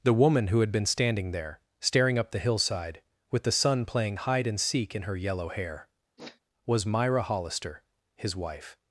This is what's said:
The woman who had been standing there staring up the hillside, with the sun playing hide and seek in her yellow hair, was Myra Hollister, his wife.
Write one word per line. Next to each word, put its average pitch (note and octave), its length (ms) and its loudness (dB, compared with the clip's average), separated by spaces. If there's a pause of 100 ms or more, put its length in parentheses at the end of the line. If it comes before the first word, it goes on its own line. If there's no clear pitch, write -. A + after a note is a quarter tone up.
The B2 100 6
woman B2+ 340 6
who A2+ 140 4
had G#2+ 100 2
been G#2 160 0
standing A2 420 0
there D#2 300 -6 (200)
staring B2+ 380 2
up A2+ 140 -2
the G2+ 80 -4
hillside, F#2+ 600 -2 (280)
with A#2+ 140 0
the A#2 80 2
sun B2+ 340 2
playing G#2 320 -2
hide B2+ 300 -2
and G#2+ 120 -2
seek - 380 -2
in G2+ 60 -4
her F#2+ 140 -4
yellow F#2 340 -4
hair, E2+ 380 -8 (760)
was A#2 180 2
Myra A#2+ 380 2
Hollister, F2 640 -6 (320)
his F#2 200 -6
wife. E2+ 400 -10 (140)